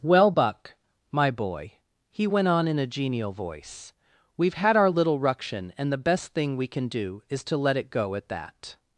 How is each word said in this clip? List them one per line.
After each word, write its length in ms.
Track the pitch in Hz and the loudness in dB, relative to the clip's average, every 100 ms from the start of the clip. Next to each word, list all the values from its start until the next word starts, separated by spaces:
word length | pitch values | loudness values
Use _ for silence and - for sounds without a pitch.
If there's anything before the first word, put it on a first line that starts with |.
"Well, 280 | 147 180 208 | 6 6 6
Buck, 460 | 170 113 - - _ _ _ _ | 4 0 -2 -20 _ _ _ _
my 180 | 143 139 | 0 0
boy," 440 | 117 101 82 87 _ _ _ _ | 0 -4 -6 -10 _ _ _ _
he 160 | - 208 | -4 0
went 200 | 202 185 | 2 2
on 200 | 170 165 | 2 2
in 120 | 151 | 0
a 80 | 131 | -2
genial 460 | 139 135 123 104 | -4 -2 -2 -4
voice, 600 | 95 90 76 - - - _ _ _ _ - | -6 -8 -10 -16 -18 -20 _ _ _ _ -2
"we've 160 | 180 | -2
had 240 | 170 208 220 | 2 4 6
our 120 | 196 | 4
little 300 | 170 165 143 | 4 2 2
ruction, 540 | 135 123 - 104 90 - | 0 -2 -6 -8 -8 -6
and 140 | 143 | -4
the 60 | 135 | 0
best 360 | 147 180 - | 0 0 -2
thing 220 | - 147 | -4 -2
we 140 | 131 127 | -2 -4
can 180 | 139 123 | -4 -4
do 360 | 117 98 101 _ | -4 -4 -8 _
is 140 | 135 | -10
to 120 | - 151 | -4 0
let 180 | 139 | 0
it 160 | 135 127 | 0 -2
go 240 | 123 101 | -4 -2
at 140 | 98 - | -4 -6
that. 480 | 87 78 _ - - _ | -10 -10 _ -20 -20 _